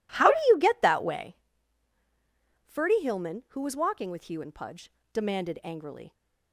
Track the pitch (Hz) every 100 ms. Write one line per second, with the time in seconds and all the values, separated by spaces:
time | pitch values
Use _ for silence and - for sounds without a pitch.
0 | _ - 330 640 571 349 359 480 170 160
1 | 165 143 - - _ _ _ _ _ _
2 | _ _ _ _ _ _ _ - 339 440
3 | 277 196 170 202 _ 277 277 269 349 415
4 | 190 175 - 165 151 - 110 175 - _
5 | _ 226 208 196 175 160 - 165 151 123
6 | 113 _ _ _ _